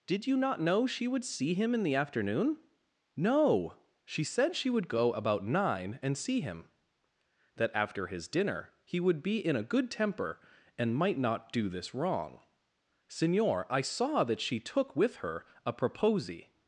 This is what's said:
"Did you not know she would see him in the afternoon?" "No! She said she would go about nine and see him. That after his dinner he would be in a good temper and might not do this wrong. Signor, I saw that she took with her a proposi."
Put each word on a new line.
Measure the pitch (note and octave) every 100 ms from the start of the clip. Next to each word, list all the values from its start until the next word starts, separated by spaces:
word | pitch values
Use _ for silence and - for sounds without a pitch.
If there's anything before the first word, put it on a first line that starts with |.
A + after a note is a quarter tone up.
"Did | - G3 A#3+
you | C4+
not | C4+ -
know | D#3+ G3 B3+
she | - A#3+
would | C4
see | B3 - C3+
him | F3+ A3+
in | A#3+
the | F#3
afternoon?" | C3+ D3 A#2 G2+ A#2 B3+ D#4 _ _ _ _ _
"No! | - F#3+ C#4+ C#4+ A2 E2 - _ _
She | - -
said | D#3 - D4+
she | F#4 B3+
would | A#3+ F3
go | A2+ A#2+
about | A2 A2 G#2
nine | G2 E3 F#3+ F#2+ F#2 B2
and | C3+ C#3
see | - B3+
him. | C3 E2 - _ _ _ _ _ _ _ _ -
That | A2+
after | G#2+ G#2 - F2+
his | F#2 D#2+
dinner | D#3+ G3 F#2 - _
he | _ F3
would | F3+ D#3+
be | F#3+ A3
in | E3 C3
a |
good | A2 B3+ B3+
temper | - G#3 - E2+ D#2 - - _ -
and | A#2+
might | B2 F#3 D3+
not | B2 A2+ -
do | A#2+ G2+
this | F2+ -
wrong. | B2 F3 B2 D2+ B1 _ _ _ _ _ _ _
Signor, | - E3 F#3 G#3+ F#2 -
I | C3+
saw | C3+ - B3+ C#4+
that | B2 A2
she | - A2+
took | - C#4 C4
with | C#3+ A#3 -
her | E2+ E2 - - -
a |
proposi." | - B2 - G#3+ G#3 F#2+ E2+ - _